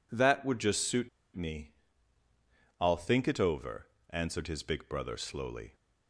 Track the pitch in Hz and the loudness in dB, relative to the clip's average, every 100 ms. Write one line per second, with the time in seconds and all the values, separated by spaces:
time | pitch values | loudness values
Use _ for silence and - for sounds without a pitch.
0 | _ 113 131 - 131 120 107 98 - 123 | _ 4 4 4 0 2 2 2 0 0
1 | 120 _ _ 92 82 78 73 _ _ _ | -2 _ _ -8 -6 -6 -12 _ _ _
2 | _ _ _ _ _ _ _ _ 87 85 | _ _ _ _ _ _ _ _ 2 2
3 | - 123 131 143 92 71 62 52 - _ | 4 2 2 2 2 2 -6 -12 -14 _
4 | _ 85 82 - 78 76 - 80 - 71 | _ -4 -2 -2 -4 -6 -4 -4 -2 -6
5 | 62 55 - 71 64 58 55 _ _ _ | -4 -8 -8 -6 -6 -8 -14 _ _ _